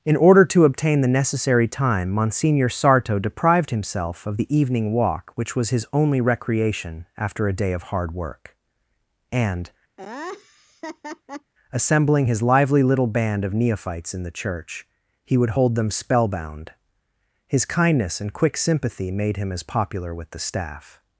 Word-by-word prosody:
In 155 -1 +3
order 190 +5 +9
to 175 -4 +5
obtain 150 +1 +2
the 130 - +2
necessary 130 -2 +2
time 110 -7 -1
Monsignor 120 +7 +1
Sarto 125 -5 +3
deprived 165 - +2
himself 90 -6 -6
of 105 0 -6
the 145 - -2
evening 125 -7 0
walk 105 -7 -2
which 115 +2 -6
was 120 -4 -1
his 120 -3 -1
only 145 -2 +2
recreation 110 -8 -2
after 105 0 -3
a 95 - -3
day 95 -1 -2
of 90 +1 -9
hard 90 -4 -4
work; 85 -7 -11 0.7
and, 100 -8 -3 2.0
assembling 145 +2 +2
his 120 -3 -1
lively 135 +3 +4
little 130 -1 +2
band 110 -3 -2
of 100 - -4
neophytes 95 -6 -3
in 95 - -8
the 85 -1 -9
church, 85 -2 -8 0.4
he 130 - 0
would 120 +1 +1
hold 125 -3 +3
them 115 -2 -1
spellbound. 90 -9 -2 0.7
His 135 - +1
kindness 135 - 0
and 105 0 -6
quick 160 +4 -1
sympathy 125 - -2
made 105 +1 -3
him 100 -2 -5
as 90 -3 -7
popular 95 -6 -5
with 85 -1 -12
the - - -14
staff. - - -8
115 Hz, 155 wpm, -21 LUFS, 95-135 Hz, 2.0 s, order